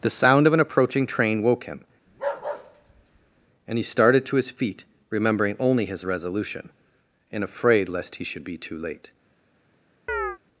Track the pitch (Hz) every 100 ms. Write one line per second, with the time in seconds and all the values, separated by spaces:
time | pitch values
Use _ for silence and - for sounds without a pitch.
0 | 113 - 127 139 151 160 156 - 127 139
1 | 135 - 110 110 110 123 - 71 - _
2 | _ _ 571 - - - - _ _ _
3 | _ _ _ _ _ _ - 117 107 -
4 | 113 131 131 139 123 - 117 - - _
5 | _ 110 110 107 104 104 127 127 98 92
6 | 92 90 87 98 98 - - _ _ _
7 | _ _ _ 107 101 - 120 110 92 87
8 | - - 92 82 80 82 - 80 82 76
9 | - _ _ _ _ _ _ _ _ _
10 | - 415 392 359 _ _